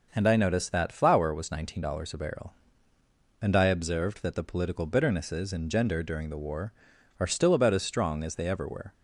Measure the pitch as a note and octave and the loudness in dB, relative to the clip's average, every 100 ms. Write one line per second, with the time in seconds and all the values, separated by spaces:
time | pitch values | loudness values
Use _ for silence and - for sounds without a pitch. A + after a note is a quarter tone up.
0 | _ - G#2 A2+ F#2+ F2+ - F2+ E2 - | _ 2 4 4 4 2 0 -2 -2 2
1 | D3+ C#3+ D#2+ D#2 - D#2 D#2+ - D#2 D2+ | 4 4 2 -2 -6 -6 -6 -6 -4 -6
2 | D#2+ D#2+ D2+ - - _ _ _ _ _ | -8 -8 -8 -8 -14 _ _ _ _ _
3 | _ _ _ _ G#2 F#2+ F#2+ F2+ E2 E2 | _ _ _ _ 2 6 6 4 0 0
4 | F#2 - F2+ F2 D#2+ F2+ F2 F2 D#2+ B2+ | -2 -2 -4 -4 -4 -2 -2 -2 0 0
5 | D3+ F2+ - D#2+ G2 F#2 D#2+ G#2 A#2 E2 | 2 -2 -4 -6 -4 -4 -2 0 0 -2
6 | D#2+ D#2 D#2 D2+ D2 D2+ G#2 _ _ _ | -2 -6 -6 -8 -6 -6 -8 _ _ _
7 | _ _ F#2 - F3 D#3+ A#2+ F#2+ - - | _ _ -2 2 4 6 4 4 0 -2
8 | E2+ D#2 D#2+ - E2+ F#2+ D2 - G3+ _ | -2 -2 -4 -4 -4 -4 -6 -8 -12 _